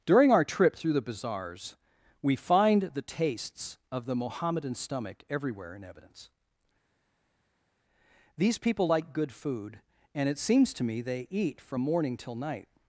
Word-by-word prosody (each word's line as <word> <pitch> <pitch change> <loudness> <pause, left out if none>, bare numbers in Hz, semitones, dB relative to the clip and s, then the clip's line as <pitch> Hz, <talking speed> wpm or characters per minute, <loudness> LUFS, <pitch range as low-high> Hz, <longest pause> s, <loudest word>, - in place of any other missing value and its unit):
During 270 0 +9
our 195 - +8
trip 180 +5 +4
through 160 -2 -1
the 140 - +2
bazaars 95 -5 -8 0.5
we 140 -1 +3
find 200 +5 +4
the 140 - -4
tastes 155 -6 -4
of 130 -2 -5
the 130 -1 -3
Mohammedan 135 +3 -3
stomach 120 -9 -6
everywhere 130 - -5
in 100 +1 -16
evidence. 90 - -19 2.1
These 205 +7 +2
people 215 -7 +1
like 160 -2 +1
good 155 -5 -3
food, 110 -5 -7 0.3
and 140 -1 0
it 145 0 -3
seems 245 - +5
to 125 - -3
me 115 0 -3
they 125 0 -5
eat 185 -8 -3
from 130 -2 -5
morning 145 -2 0
till 120 - -10
night. 130 -3 -7
140 Hz, 155 wpm, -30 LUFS, 120-165 Hz, 2.1 s, During